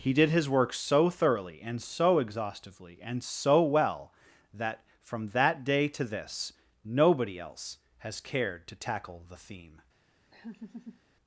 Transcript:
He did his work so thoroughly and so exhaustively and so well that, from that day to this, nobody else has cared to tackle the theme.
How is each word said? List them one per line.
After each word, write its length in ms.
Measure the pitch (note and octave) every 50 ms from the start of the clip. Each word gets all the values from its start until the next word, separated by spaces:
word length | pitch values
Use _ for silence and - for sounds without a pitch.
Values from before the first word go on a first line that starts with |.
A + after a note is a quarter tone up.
He 120 | - C3 C3
did 180 | C#3+ D#3+ D3+
his 180 | D#3+ E3+ D3+ C#3
work 240 | C3+ C3+ B2 A#2+ -
so 380 | - - - C#3+ D3 E3 F3
thoroughly 480 | F3 - E3+ D3 A#2 G#2 F#2 F2+ E2 C#2+ G2
and 160 | A#2 A#2+ A#2
so 380 | - - - - E3 F3+ F#3
exhaustively 800 | D#3 B2+ G#2+ G#2 A2+ A2 G2+ G2 - - G2+ F#2 - F#2 E2+ E2+ - -
and 200 | A2+ B2 B2 -
so 380 | - - - - C#3 C#3+ E3
well 500 | E3+ D3 C#3 D3+ C#3+ G#2+ E2 D2 C#2+ - _ _ _ _ _ _ _ _
that, 300 | - G#2 A2+ A2+ A2 - _ _ _ _
from 280 | _ - - A2+ A2 G#2
that 340 | G2 B2 C3+ D#3 E3 D3 B2+
day 240 | C#3 C#3 C#3+ D3 D3
to 140 | - - C#3
this, 500 | G#2+ G#2+ F#2+ D2+ - - - - - - _ _ _ _ _ _
nobody 540 | G#2+ A#2 C3+ D#3 F3 F3 C3 A#2+ G#2 F#2
else 400 | F2 E2+ D2+ B1 - - - - _ _ _ _ _
has 200 | - A2 G#2 -
cared 480 | - - - C3+ A#2+ G2+ F2 E2+ - -
to 60 | G#2
tackle 460 | _ - - A2 G2+ - - F2 E2+ E2+ F2
the 80 | F2+
theme. 460 | - - - G#2 F2+ E2+ E2 D#2 D#2+ _ _ _ _ _ _ _ _ _ _ _ - - A3+ G#3 _ A3+ G3 - A#3 - A#3+ - _ _ _ _ _ _